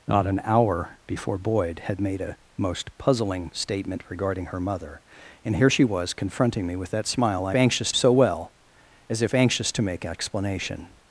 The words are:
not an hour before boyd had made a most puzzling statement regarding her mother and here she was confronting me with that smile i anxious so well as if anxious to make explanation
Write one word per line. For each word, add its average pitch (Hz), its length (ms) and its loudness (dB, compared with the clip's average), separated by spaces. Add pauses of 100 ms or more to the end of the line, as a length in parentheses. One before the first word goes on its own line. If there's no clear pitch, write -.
not 101 200 4
an 98 160 0
hour 110 540 2 (100)
before 95 300 -4
boyd 92 480 -2
had 98 160 -4
made 95 200 -2
a 85 140 -8 (220)
most 90 400 -4
puzzling 98 560 0
statement 98 560 -6
regarding 92 380 -4
her 92 120 -6
mother 87 420 -6 (440)
and 107 100 0
here 127 140 6
she 139 160 4
was 92 300 0
confronting 110 520 0
me 87 100 -4
with 92 140 -6
that 107 160 -2
smile 98 400 0
i 95 80 -2
anxious 127 380 2
so 123 200 4
well 92 400 4 (580)
as 113 120 -2
if 113 120 0
anxious 127 380 2
to 120 100 -2
make 90 240 -2
explanation 95 840 -6 (240)